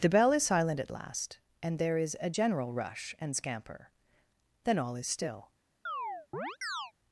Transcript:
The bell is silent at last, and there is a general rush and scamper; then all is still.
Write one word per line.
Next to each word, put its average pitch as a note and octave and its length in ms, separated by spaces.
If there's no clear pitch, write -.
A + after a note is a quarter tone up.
The F3 80
bell A3 220
is D4 100
silent E3 380
at - 100
last, - 480
and E3 160
there E3 220
is D#3+ 200
a F3 120
general E3 440
rush A2+ 460
and D3 160
scamper; - 560
then A3 160
all B2 160
is B2 140
still. A2 400